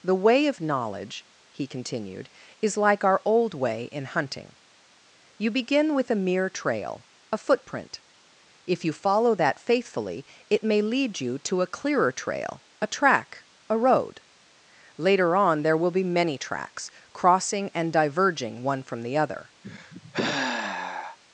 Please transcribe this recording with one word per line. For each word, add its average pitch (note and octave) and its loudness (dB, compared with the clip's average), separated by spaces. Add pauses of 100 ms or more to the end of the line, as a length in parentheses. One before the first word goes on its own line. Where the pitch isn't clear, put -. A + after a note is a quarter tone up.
The F#3 2
way A#3 4
of C#4 -2
knowledge/ A#2 -4 (240)
he C#3 -8
continued, A2+ -10 (320)
is G#3 -2
like G#3 2
our F#3+ 4
old A3+ 2
way A#2 -2
in C#3 -8
hunting. - -6 (840)
You G#3+ -2
begin C#4 0
with C4 0
a G#3 0
mere F#3 0
trail, G#2 -6 (260)
a A3 -2
footprint. - -4 (640)
If F3+ -2
you D#3+ -2
follow G#3+ 2
that D#3 2
faithfully, B2 -2 (240)
it G#3+ 2
may G#3 2
lead A3+ -2
you B2+ -4
to F3+ -2
a F3+ 0
clearer G#3+ 0
trail, - -8 (180)
a G#3+ 0
track, - 0 (240)
a A3 2
road. A3+ 2 (760)
Later F3+ 4
on E3 4
there D#3+ 4
will E3+ 2
be F3+ 0
many E3 2
tracks, - -10 (220)
crossing F#3+ 2
and E3 -2
diverging D3 0
one C3+ -2
from A#2+ -10
the B2 -4
other. - -4 (1800)